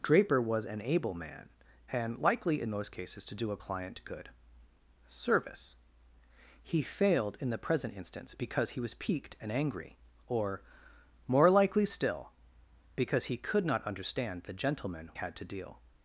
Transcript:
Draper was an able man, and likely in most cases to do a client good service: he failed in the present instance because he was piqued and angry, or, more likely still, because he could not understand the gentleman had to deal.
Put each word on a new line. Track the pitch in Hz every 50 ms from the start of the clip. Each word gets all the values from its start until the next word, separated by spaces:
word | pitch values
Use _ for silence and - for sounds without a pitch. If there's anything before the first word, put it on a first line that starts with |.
Draper | - - 147 180 208 - 147 127
was | 120 113 113 110 110
an | - 107 107
able | 101 123 156 175 143 110 87
man, | 85 82 76 - - - - - _ - - - - - -
and | - 123 117 113 117
likely | 139 147 170 170 - - 175 156 147
in | - 113
most | 107 101 104 -
cases | - - 90 - - 98 -
to | - 107
do | 104 117 107
a | 104
client | 98 - - 95 92 92 92 - - -
good | - - - - - - - - - - - - - _ _ _ _ _ _ - -
service: | - - - - 226 160 - - - - - - - _ _ _ _ _ - - - - - - - - - - - - -
he | - - 160
failed | 131 - - - 196 202 180 131 107 104 101 -
in | 143 123
the | 117
present | 104 - - 165 147 - 113 101
instance | 101 85 - - - - - -
because | - 123 - - - 120 -
he | - 131
was | 120 113 -
piqued | - - - 180 139 - - - _
and | - 107
angry, | 110 131 151 147 107 87 69 69 - _ - - _ - _
or, | - 123 113 104 98 98 95 - - - - - - - - - - - _ -
more | - 127 139 156 180
likely | 185 202 196 196 - 208 208
still, | - - - - 113 87 71 - - _ _ - - _ - - _ - - _ - -
because | - 127 - - 127 -
he | - 127
could | - - - - 208 180
not | 160 123 110 -
understand | 110 98 98 92 - - - 123 107 90 90 -
the | - 95
gentleman | 92 - 135 147 - - 98 85 80 80 82
had | - - 92 87 -
to | - 98
deal. | 85 101 95 87 76 - - - - _ _